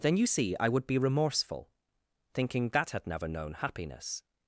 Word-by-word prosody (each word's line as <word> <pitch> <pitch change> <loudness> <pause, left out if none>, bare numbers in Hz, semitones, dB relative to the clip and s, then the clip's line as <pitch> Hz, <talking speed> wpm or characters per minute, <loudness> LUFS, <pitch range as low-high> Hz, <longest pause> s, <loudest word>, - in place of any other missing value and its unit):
Then 155 +4 +4
you 240 +3 +5
see 125 - +2
I 115 - +4
would 130 +2 +1
be 130 0 +2
remorseful 135 +2 +2 0.7
thinking 125 -2 0
that 145 +6 +2
had - - -6
never 80 -1 -4
known 80 -1 -6
happiness." - - -6
130 Hz, 175 wpm, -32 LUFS, 95-145 Hz, 0.7 s, you